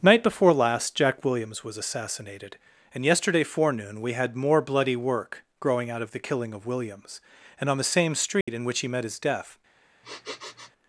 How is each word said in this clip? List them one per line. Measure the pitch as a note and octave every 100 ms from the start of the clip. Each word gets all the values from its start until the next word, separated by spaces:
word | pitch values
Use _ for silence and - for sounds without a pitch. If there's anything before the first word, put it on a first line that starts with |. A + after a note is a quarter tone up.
Night | F3+ A3+
before | A#3 - F#3
last | D3 A#2+ A#2 -
Jack | - C3+ -
Williams | C#3 B2 A2 G#2+
was | A#2 G#2+
assassinated, | - B2 G#2+ - G#2 G2+ G2+ - _ _ _
and | C3
yesterday | C3+ F3 - E3+
forenoon | D3 - D#3 A#2+ G2+ G#2+
we | A#2+
had | A#2+ B2
more | A#2+ C#3 D#3
bloody | C#3+ C#3 C3+
work, | A#2+ B2 A#2+ - - _ _
growing | C#3+ B2 A#2+
out | A#2
of | A2
the | A#2+
killing | - C#3 A#2
of | G#2+
Williams, | G#2+ B2+ A2+ G2 - - _ - - -
and | C#3
on | C3+
the |
same | B2+ F3+ E3
street | D3 - G3+ D3
in | A#2
which | A#2+ A#2+
he | C3
met | B2
his | A2+ -
death. | D3 A2 - - _ _ _ _ - - - - - - - _